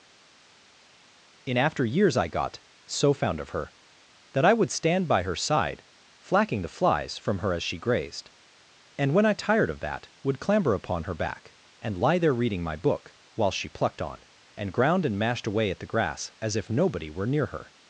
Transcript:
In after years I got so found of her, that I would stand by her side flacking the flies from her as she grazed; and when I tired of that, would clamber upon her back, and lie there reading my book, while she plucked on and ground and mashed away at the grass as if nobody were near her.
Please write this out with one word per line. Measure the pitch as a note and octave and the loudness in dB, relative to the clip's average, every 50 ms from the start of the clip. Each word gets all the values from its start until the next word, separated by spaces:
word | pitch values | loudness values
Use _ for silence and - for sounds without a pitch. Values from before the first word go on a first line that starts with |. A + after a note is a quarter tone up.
| _ - - - - - _ - - - - - - - - - - - - - - - - - - - - - - | _ -20 -20 -20 -20 -20 _ -20 -20 -20 -20 -20 -20 -20 -20 -20 -20 -20 -20 -20 -20 -20 -20 -20 -20 -20 -20 -14 -6
In | C#3 B2 | -2 2
after | B2 C3 D#3 - - C3+ | 2 2 2 2 0 0
years | G#2+ A#2+ F3+ G#3+ F3+ - | 2 4 4 4 4 4
I | A2 E2+ | 2 0
got | - - E2+ C#2 C2 - - - - - - - | 0 -2 -4 -4 -4 -6 -12 -20 -20 -20 -20 -14
so | - - - - C#3+ C#3+ | -10 -2 2 2 2 2
found | - C#3 G#2+ E2 D#2 | 2 0 -2 -2 -4
of | C#2+ - | -6 -6
her, | - E2+ D2 - _ _ _ - - - - _ _ - _ _ - | -6 -6 -6 -6 _ _ _ -20 -20 -20 -20 _ _ -20 _ _ 0
that | C3+ C#3+ | 4 4
I | F#3 A#3 | 4 6
would | A#3 F#3+ B2+ | 4 2 0
stand | - - - D#3+ E3+ F#3+ F#3+ | -2 -2 0 0 2 2 2
by | C#3 B2 G2 F2 | 2 2 2 2
her | F#2 E2+ | 0 -4
side | - - - D3+ C#3 F#2 C#2+ C2+ - - _ _ _ _ _ - _ | -4 -2 0 0 0 0 -2 -4 -8 -14 _ _ _ _ _ -20 _
flacking | - - F3+ G3 G#3+ - C3+ G#2 | -6 0 0 0 2 0 -2 -4
the | F2 D#2+ | -4 -6
flies | - - F3 E3+ G#2+ D2+ C2 B1+ - | -4 0 2 2 2 0 -2 -6 -10
from | - - - G#2 F2+ | -6 -4 -4 -2 0
her | G2 G2 | 0 -2
as | F2 E2+ - | -2 -2 -4
she | - - E2+ | -6 -8 -4
grazed; | - A2+ B2 F#2+ C#2+ D2+ - - - - - _ - _ _ - - _ - - - - - | -2 0 0 0 -2 -6 -10 -14 -16 -18 -20 _ -20 _ _ -20 -20 _ -20 -20 -20 -16 -4
and | - C#3 C#3 C#3+ | -2 0 2 4
when | G3 G#3+ | 4 4
I | G#3+ G3+ | 4 0
tired | - - - G#3+ A3 D3+ F2+ | 0 0 2 2 2 2 0
of | D2+ C#2+ | -2 -6
that, | - D2 C#2 B1+ - - _ - | -6 -6 -6 -8 -12 -18 _ -4
would | - C3+ C3+ - | -2 -2 -2 -2
clamber | - - G3+ G#3+ F3+ C3 G2+ | 0 2 2 2 4 2 0
upon | E2+ - - F#2+ E2+ D#2+ | 0 0 -4 -4 -4 -2
her | F#2+ F2 | -6 -4
back, | D#2 F2+ D#2+ - - _ - - _ _ - _ - | -4 -4 -6 -6 -10 _ -20 -20 _ _ -20 _ -10
and | - A#2 G2+ | -6 -6 -2
lie | F2 G2+ C#3 F3 F3+ | 2 2 4 4 4
there | E3 D#3 C3 | 2 2 2
reading | A#2 A#2+ A#2 G2+ F2 | 2 0 0 0 -2
my | E2+ D#2+ D#2 | -2 -4 -6
book, | D#2 - - G#2 - - - - - - - - | 0 0 0 0 0 -4 -16 -20 -20 -20 -12 -2
while | - G#2+ F#2+ | 0 0 0
she | F2+ - - E2 | 0 -2 -8 -10
plucked | - - C#3+ A2 - - F2+ | -4 -2 -2 -2 -2 -4 -8
on | C#2+ C2 - - - - - _ - - | -8 -8 -12 -18 -20 -20 -20 _ -20 -10
and | - G#2 G2 | -8 -8 -2
ground | - - B2 D3 F3 F#3+ E3 | 2 2 4 4 4 2 2
and | C3 G2+ | 0 0
mashed | G2 A2 A#2 B2 - - | 0 0 0 0 -2 -4
away | A#2 G2 A2 A2 G2 | -2 0 2 0 0
at | E2+ - | -2 -4
the | G#2 F2+ | -6 -2
grass | - A2+ G#2 D#2+ C#2 - - - - - - | 0 0 0 0 -4 -8 -12 -14 -10 -6 -6
as | A2+ G2+ | -2 -2
if | A2 F#2+ - | -4 -4 -2
nobody | A2 B2+ F#3 F#3+ A2 E2+ D#2+ D#2 | 0 0 0 0 0 -4 -8 -8
were | D2+ F2+ G2 | -6 -4 -2
near | A#2 C#3 D3+ C3 | -2 0 0 -2
her. | - - C2 A1 - - - - | -2 -6 -12 -12 -14 -20 -20 -20